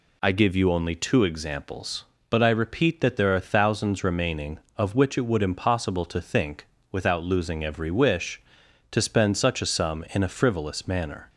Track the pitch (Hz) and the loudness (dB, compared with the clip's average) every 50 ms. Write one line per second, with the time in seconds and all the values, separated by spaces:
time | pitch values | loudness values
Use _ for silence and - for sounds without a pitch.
0 | _ _ _ _ - 98 95 92 107 98 87 95 92 90 85 85 85 85 85 - | _ _ _ _ 0 0 4 4 4 4 4 4 4 4 4 2 0 -2 -4 -4
1 | - - - 131 104 90 80 80 80 78 71 69 - - - 55 - - - - | -2 2 4 4 4 4 0 -4 -6 -6 -6 -8 -8 -10 -14 -12 -10 -10 -10 -10
2 | - _ _ _ _ _ - 113 117 117 113 110 117 - - - 165 165 160 _ | -12 _ _ _ _ _ 0 4 4 4 4 2 -2 -4 -2 0 0 0 0 _
3 | - 127 - - 101 98 95 92 - - - 107 104 107 107 104 - 104 98 90 | -2 -2 0 2 2 2 2 0 0 0 2 2 4 2 2 0 -2 -2 -2 0
4 | - 92 87 85 87 85 80 76 73 76 78 - _ _ _ - 107 95 101 127 | -2 -2 0 0 -2 -2 -2 -4 -6 -8 -10 -12 _ _ _ -4 -2 0 2 2
5 | 139 135 - 139 127 117 113 107 101 92 90 - - 120 120 117 - 110 95 92 | 2 2 0 -4 -2 0 0 2 2 0 0 0 0 0 0 0 -2 -4 -2 -4
6 | 85 - - 90 - - - - 82 73 76 - - _ _ _ _ _ - 95 | -4 -4 -4 -6 -6 -2 -2 -2 -2 -2 -8 -14 -18 _ _ _ _ _ -8 -2
7 | 87 98 87 85 87 90 92 90 85 82 82 78 78 78 73 80 80 80 87 113 | 0 0 0 0 0 0 0 0 0 -2 -4 -4 -4 -6 -6 -4 -4 -2 0 2
8 | 143 127 92 87 - - - - _ _ _ _ _ _ _ _ _ _ - 120 | 2 2 2 0 -4 -8 -12 -14 _ _ _ _ _ _ _ _ _ _ -2 -2
9 | - - - 120 107 104 101 - - 131 120 - 101 - - - 87 80 80 80 | -2 2 2 4 4 4 2 2 0 0 0 0 -4 -4 -2 -2 -2 -2 -4 -6
10 | 82 - - 101 98 90 - - 139 127 101 82 76 76 73 - - - 92 90 | -10 -4 -2 -2 -2 -2 0 0 0 2 2 0 -6 -6 -8 -8 -6 -4 -2 -2
11 | 82 76 71 71 - - _ | -2 -4 -8 -14 -16 -20 _